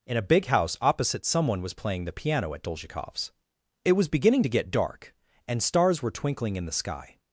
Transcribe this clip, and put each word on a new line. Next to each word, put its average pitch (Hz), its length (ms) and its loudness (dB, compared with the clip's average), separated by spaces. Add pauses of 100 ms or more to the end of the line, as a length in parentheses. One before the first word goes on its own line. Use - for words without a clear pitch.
In 120 120 -2
a 113 40 2
big 160 260 4
house 110 340 2
opposite 127 440 0
someone 131 360 0
was 90 120 -6
playing 92 320 -4
the 85 60 -4
piano 120 420 -2
at 73 100 -12
Dolzhikov's. - 680 -8 (540)
It 180 80 6
was 185 140 4
beginning 208 360 4
to 147 80 2
get 95 220 0
dark, - 440 -2 (320)
and 117 160 -2
stars 175 380 2
were 120 100 -2
twinkling 120 460 -2
in 90 80 -4
the 80 80 -6
sky. - 460 -8 (140)